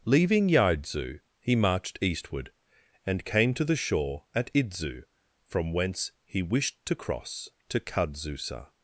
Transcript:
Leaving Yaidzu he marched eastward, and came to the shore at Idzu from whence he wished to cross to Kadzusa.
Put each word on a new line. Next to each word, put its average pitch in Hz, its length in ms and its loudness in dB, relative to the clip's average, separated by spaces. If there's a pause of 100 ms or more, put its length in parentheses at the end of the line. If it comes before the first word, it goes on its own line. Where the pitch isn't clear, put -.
Leaving 180 460 4
Yaidzu 80 680 2 (200)
he 123 160 0
marched 95 460 0
eastward, 78 500 -4 (540)
and 92 180 -2
came 117 300 2
to 147 120 -2
the 156 100 0
shore 71 580 -2
at 120 200 -2
Idzu 82 500 -2 (400)
from 82 300 -2
whence 92 380 -2 (120)
he - 180 -4
wished 92 440 -2
to - 100 -2
cross - 540 -8 (180)
to 117 120 -2
Kadzusa. 73 880 -6 (140)